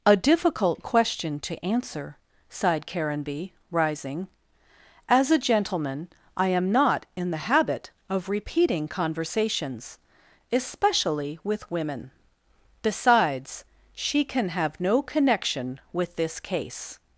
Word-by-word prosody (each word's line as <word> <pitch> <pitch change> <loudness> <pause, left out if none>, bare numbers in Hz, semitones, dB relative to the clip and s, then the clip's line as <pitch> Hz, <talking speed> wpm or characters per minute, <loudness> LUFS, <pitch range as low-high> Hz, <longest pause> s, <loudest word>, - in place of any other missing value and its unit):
"A 205 0 +8
difficult 290 - +3
question 225 -10 +1
to 165 - -7
answer," 180 - -3 0.3
sighed 165 -5 0
Caranby, 150 +1 -4 0.2
rising, 155 0 -1 0.8
"as 260 +2 +5
a 320 - +7
gentleman, 180 - -1 0.3
I 185 +1 +2
am 185 +1 +1
not 260 +4 +4
in 180 -1 -3
the 160 - -3
habit 285 - +1 0.2
of 190 -1 -2
repeating 205 - +1
conversations, 160 - -3 0.5
especially 200 - +1
with 210 +1 -4
women. 150 -6 -5 0.7
Besides, 215 - +3 0.3
she 290 0 +1
can 255 -8 -2
have 165 -3 -2
no 210 +10 +2
connection 215 - +1
with 175 0 -3
this 160 -1 -3
case." - - -6
180 Hz, 110 wpm, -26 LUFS, 155-235 Hz, 0.8 s, A